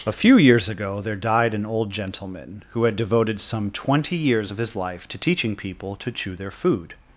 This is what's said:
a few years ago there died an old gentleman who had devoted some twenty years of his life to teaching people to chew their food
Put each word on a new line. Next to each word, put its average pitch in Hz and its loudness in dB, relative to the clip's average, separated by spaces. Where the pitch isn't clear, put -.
a 110 0
few 240 6
years 123 8
ago 101 -6
there 104 -4
died 113 2
an 104 -2
old 110 -2
gentleman 95 -10
who 117 0
had 113 2
devoted 110 0
some 104 -2
twenty 147 0
years 117 0
of 101 -8
his 113 -4
life 90 -6
to - -12
teaching 120 0
people 98 -8
to - -8
chew 95 -6
their 98 -10
food 104 -2